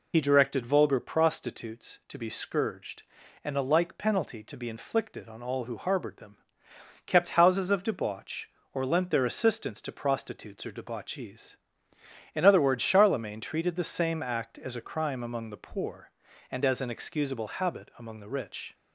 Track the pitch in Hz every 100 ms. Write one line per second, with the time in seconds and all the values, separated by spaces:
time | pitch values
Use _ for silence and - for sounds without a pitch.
0 | _ 165 139 143 139 135 120 147 151 131
1 | - 160 160 - 117 - 113 113 - -
2 | _ 131 113 - - 156 123 95 - -
3 | _ - - - 151 139 131 156 175 -
4 | 214 202 147 110 107 127 120 110 - 226
5 | 220 120 104 113 120 131 120 110 180 190
6 | 117 - 104 104 _ _ _ - - -
7 | - 180 - - 180 185 185 196 185 190
8 | 117 98 - - - _ _ 135 131 170
9 | 180 139 123 - 220 - 127 104 - -
10 | 139 135 - 110 107 98 117 107 - 113
11 | - 143 110 - - - _ _ _ _
12 | - - - 156 180 196 139 131 - 190
13 | 208 131 110 107 - 156 170 165 165 -
14 | 165 165 127 117 113 - 156 120 - 156
15 | 156 127 120 120 113 104 - 196 135 90
16 | - _ _ - _ 131 135 127 123 113
17 | - 151 143 120 107 - 185 113 101 -
18 | 113 110 104 135 104 - - _ _